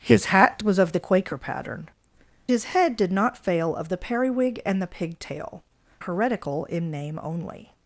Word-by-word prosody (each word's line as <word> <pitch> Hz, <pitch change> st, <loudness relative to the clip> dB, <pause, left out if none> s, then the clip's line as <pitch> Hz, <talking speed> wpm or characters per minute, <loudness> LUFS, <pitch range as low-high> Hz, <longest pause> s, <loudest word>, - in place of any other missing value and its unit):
His -, -, +6 dB
hat -, -, +6 dB
was 205 Hz, -2 st, +2 dB
of 185 Hz, -3 st, +4 dB
the 180 Hz, -, 0 dB
Quaker 185 Hz, 0 st, +1 dB
pattern, -, -, -9 dB, 0.6 s
his 240 Hz, -3 st, +2 dB
head 350 Hz, -9 st, +2 dB
did 190 Hz, -3 st, +1 dB
not 215 Hz, +6 st, +2 dB
fail 165 Hz, -4 st, -1 dB
of 165 Hz, -, -7 dB
the 185 Hz, -, -3 dB
periwig 255 Hz, +2 st, -1 dB
and 190 Hz, -1 st, 0 dB
the -, -, -4 dB
pigtail, 170 Hz, -1 st, -10 dB, 0.4 s
heretical 180 Hz, -, -2 dB
in 170 Hz, -1 st, -4 dB
name 150 Hz, +1 st, -7 dB
only. 175 Hz, +8 st, -9 dB
190 Hz, 170 wpm, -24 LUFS, 165-225 Hz, 0.6 s, His